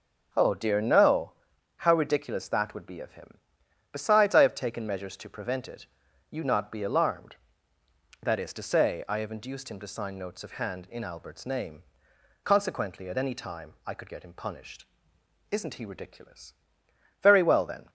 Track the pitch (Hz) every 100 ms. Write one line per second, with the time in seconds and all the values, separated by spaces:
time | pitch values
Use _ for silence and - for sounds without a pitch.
0 | _ _ _ - 139 92 110 104 110 170
1 | 185 92 80 _ _ _ _ _ 170 165
2 | 135 143 135 101 - 110 107 104 87 87
3 | 67 - 78 - _ _ _ _ _ 123
4 | - 214 208 170 135 - 123 120 110 95
5 | 98 - 98 - 104 131 104 87 - _
6 | _ _ _ 151 139 107 101 110 101 143
7 | 156 87 - - _ _ _ _ _ _
8 | _ - 123 104 90 - - 165 120 87
9 | - 107 107 110 107 135 - 101 98 -
10 | 98 95 92 - 101 - 113 92 87 120
11 | 101 85 80 76 123 131 92 78 _ _
12 | _ _ _ _ - 202 196 139 101 -
13 | 92 127 135 123 95 82 78 - - 101
14 | - 80 87 85 107 76 - - - _
15 | _ _ _ _ _ 214 170 - 107 95
16 | 90 - - - - _ _ _ _ _
17 | _ _ 202 202 165 123 82 71 -